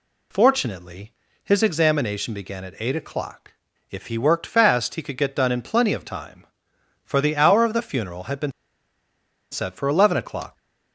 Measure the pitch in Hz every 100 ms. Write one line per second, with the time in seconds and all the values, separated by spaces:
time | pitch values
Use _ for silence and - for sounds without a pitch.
0 | _ _ _ - 240 - 123 90 87 87
1 | 104 _ _ _ - 196 214 156 156 156
2 | 113 104 - 101 92 95 92 98 113 147
3 | - - 69 - - _ _ _ _ 95
4 | - 113 135 165 - 233 220 123 - -
5 | - 127 139 - 127 123 117 226 233 110
6 | - 82 - 87 _ _ _ _ _ _
7 | _ 139 147 147 156 214 233 220 - 135
8 | 95 87 92 139 143 - _ _ _ _
9 | _ _ _ _ _ - 95 - 139 156
10 | 202 151 - 90 76 _ _ _ _